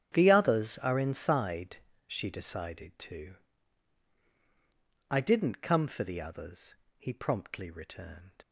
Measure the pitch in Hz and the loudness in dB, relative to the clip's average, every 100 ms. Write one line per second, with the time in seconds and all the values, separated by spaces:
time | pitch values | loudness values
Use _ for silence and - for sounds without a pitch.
0 | _ - 185 196 196 110 107 - 131 131 | _ 6 8 8 6 2 0 -4 -2 0
1 | 135 135 - 143 98 85 90 - _ _ | 0 0 2 2 2 -4 -8 -18 _ _
2 | _ - 104 92 - 95 85 82 87 - | _ -8 -6 -8 -8 -8 -8 -10 -16 -18
3 | - 85 76 92 _ _ _ _ _ _ | -14 -12 -14 -18 _ _ _ _ _ _
4 | _ _ _ _ _ _ _ _ _ _ | _ _ _ _ _ _ _ _ _ _
5 | _ 139 135 226 160 - - 165 151 - | _ -2 2 2 2 -4 0 0 0 -4
6 | 95 87 78 82 82 90 - - _ _ | -6 -6 -8 -10 -12 -14 -20 -20 _ _
7 | - 123 - 113 - - 90 82 80 - | -10 -6 -4 -4 -4 -12 -10 -12 -14 -14
8 | 85 80 92 _ _ | -14 -14 -20 _ _